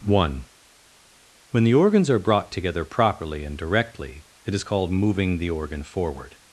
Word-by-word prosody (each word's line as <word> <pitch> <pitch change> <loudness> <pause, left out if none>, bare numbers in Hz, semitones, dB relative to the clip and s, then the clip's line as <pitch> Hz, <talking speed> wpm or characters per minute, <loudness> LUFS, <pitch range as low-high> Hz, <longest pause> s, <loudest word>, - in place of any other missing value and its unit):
(One). 85 -11 +1 1.1
When 115 - +3
the 115 +2 +5
organs 195 +2 +6
are 130 - +5
brought 105 +1 +1
together 90 -3 -3
properly 75 -2 -1
and 75 0 -10
directly 80 - -3 0.2
it 100 - -3
is 100 - -2
called 95 -4 -2
"moving 95 -2 +1
the 85 +1 -4
organ 80 -3 -6
forward." - - -7
95 Hz, 155 wpm, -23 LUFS, 80-105 Hz, 1.1 s, organs